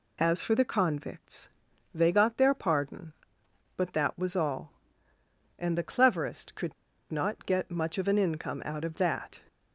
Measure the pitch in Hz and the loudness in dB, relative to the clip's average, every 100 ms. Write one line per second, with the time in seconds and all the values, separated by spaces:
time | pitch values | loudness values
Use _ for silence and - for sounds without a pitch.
0 | _ - 165 170 - 220 254 - 175 147 | _ 0 0 2 2 0 2 0 0 0
1 | - - _ - - _ _ _ _ 160 | -6 -12 _ -18 -18 _ _ _ _ 2
2 | 165 196 226 - 269 277 185 151 143 - | 4 4 2 4 2 4 0 0 0 -10
3 | 160 _ _ _ _ _ _ - 180 160 | -14 _ _ _ _ _ _ -4 -2 0
4 | 147 - 180 180 151 135 151 _ _ _ | -2 -2 -2 0 -2 -4 -10 _ _ _
5 | _ _ _ _ _ - 175 170 165 - | _ _ _ _ _ -6 -2 -2 -2 4
6 | 254 180 135 147 - - 165 - _ _ | 4 4 -4 -6 -16 -8 -8 -8 _ _
7 | _ 151 170 - - 185 - 170 160 - | _ -2 -2 -4 -2 -2 0 -4 -2 -2
8 | 185 208 185 156 147 135 - 151 165 160 | 0 2 2 -2 -6 -6 -6 -6 -6 0
9 | 175 139 - - - _ _ | 0 0 -8 -18 -20 _ _